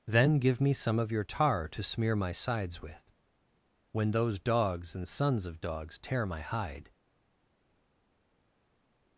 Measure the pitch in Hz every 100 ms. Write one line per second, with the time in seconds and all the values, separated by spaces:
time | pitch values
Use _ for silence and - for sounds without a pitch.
0 | - 113 139 151 127 123 139 135 - 113
1 | 113 113 101 - 151 98 78 - 98 -
2 | 113 107 90 - - 113 95 - 80 -
3 | _ _ _ _ _ _ _ _ _ 110
4 | 107 113 117 98 - 117 101 87 87 92
5 | 87 - 143 120 90 80 87 80 78 -
6 | - 131 101 80 76 117 92 67 - _
7 | _ _ _ _ _ _ _ _ _ _
8 | _ _ _ _ _ _ _ _ _ _
9 | _